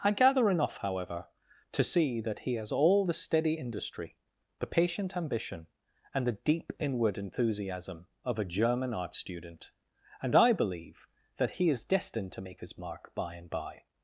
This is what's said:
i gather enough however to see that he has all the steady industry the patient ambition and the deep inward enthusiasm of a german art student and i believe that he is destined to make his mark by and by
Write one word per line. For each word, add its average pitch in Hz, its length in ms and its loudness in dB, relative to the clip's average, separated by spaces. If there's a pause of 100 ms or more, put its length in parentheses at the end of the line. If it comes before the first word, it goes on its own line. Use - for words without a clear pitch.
i 208 80 2
gather 254 380 6
enough 165 280 2
however 90 500 -4 (460)
to 135 100 2
see 127 380 2
that 110 180 -4
he 123 160 -2
has 110 160 -4
all 175 340 4
the 175 80 0
steady 160 420 0
industry 113 600 -6 (440)
the - 60 -2
patient 180 500 0
ambition 120 520 -4 (460)
and 131 120 0
the 117 120 0
deep - 420 0
inward 117 380 2
enthusiasm 95 920 -2 (160)
of 113 160 -2
a 101 60 0
german 117 480 0
art 90 200 -4
student 85 580 -10 (500)
and 127 140 0
i 226 180 8
believe 90 520 -2 (300)
that - 240 -2
he 180 80 4
is 135 160 2
destined 107 480 -2
to 95 160 -10
make 92 160 -14
his - 180 -8
mark 87 380 -10
by 87 200 -6
and 85 140 -14
by 78 340 -6 (220)